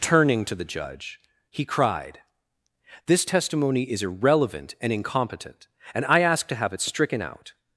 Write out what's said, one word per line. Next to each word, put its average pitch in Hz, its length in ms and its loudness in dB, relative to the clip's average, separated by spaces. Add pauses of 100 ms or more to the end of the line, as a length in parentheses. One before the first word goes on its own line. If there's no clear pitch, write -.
Turning 147 420 4
to 104 120 -6
the 87 100 -8
judge, 69 540 -10 (320)
he - 120 -6
cried: 90 580 -2 (840)
"This 175 200 4
testimony 143 580 0
is 110 220 -4
irrelevant 98 760 2
and 117 140 0
incompetent, - 760 -4 (240)
and 127 140 -4
I 160 140 4
ask 170 300 2
to - 60 -4
have 107 160 -2
it 95 100 -8
stricken - 380 -2
out." - 340 -10 (220)